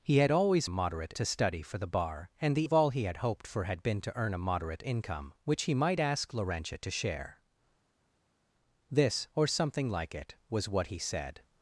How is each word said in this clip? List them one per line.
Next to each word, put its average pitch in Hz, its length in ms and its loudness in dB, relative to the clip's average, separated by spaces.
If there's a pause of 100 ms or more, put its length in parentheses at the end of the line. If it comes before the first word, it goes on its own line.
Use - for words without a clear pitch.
He 143 140 4
had 139 140 6
always 180 380 4
moderate 87 460 -2
to 113 100 -2
study 87 380 0
for - 160 -8
the 95 80 -4
bar, 85 420 -2 (120)
and 147 140 2
the 151 140 0
of 156 100 0
all 156 160 6
he 123 160 -2
had 87 140 -4
hoped 117 280 -2
for 98 180 -2
had 90 180 -4
been 104 200 0
to - 140 -6
earn 110 180 0
a 87 40 -4
moderate 87 460 -2
income, 87 480 -4 (120)
which 151 180 0
he 156 120 0
might 160 260 2
ask 143 320 -2
Laurentia 90 460 -4
to 95 120 -6
share. 73 500 -4 (1500)
This, 131 440 2
or 151 120 4
something 143 440 0
like 82 240 -2
it, - 200 -10 (140)
was 107 220 -2
what 95 160 2
he 90 120 -8
said. 71 440 -6 (180)